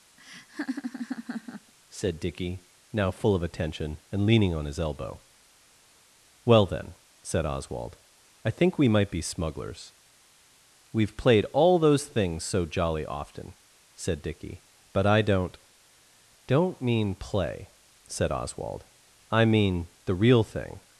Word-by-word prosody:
said 80 - -4
Dicky, 90 +1 -7 0.3
now 100 -4 +1
full 105 0 +1
of 90 - -2
attention, 80 -1 -6
and 100 0 -1
leaning 105 -6 +5
on 75 -1 -5
his 75 +4 -8
elbow. 75 -4 -6 1.2
"Well, 110 -4 +8
then," - - -8 0.3
said 80 - -2
Oswald, 70 -3 -7 0.5
"I 110 - +1
think 175 +7 +2
we 145 -4 +6
might 105 -2 +3
be 85 -5 -5
smugglers." 80 -3 -7 1.0
"We've 110 -1 -1
played 110 -6 +6
all 180 +1 +6
those 145 -2 +5
things 90 - -2
so 90 -5 -1
jolly 80 -1 -2
often," - - -10 0.4
said - - -4
Dicky. - - -11 0.3
"But 95 0 +1
I 105 +1 +6
don't 95 -4 0 0.9
don't 170 +7 +2
mean 110 -6 0
play," 95 - -5 0.4
said - - -2
Oswald. - - -7 0.4
"I 115 +1 +5
mean 100 -6 +3 0.2
the 100 - 0
real 115 +3 +7
thing. - - -10
100 Hz, 125 wpm, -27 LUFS, 85-115 Hz, 1.2 s, Well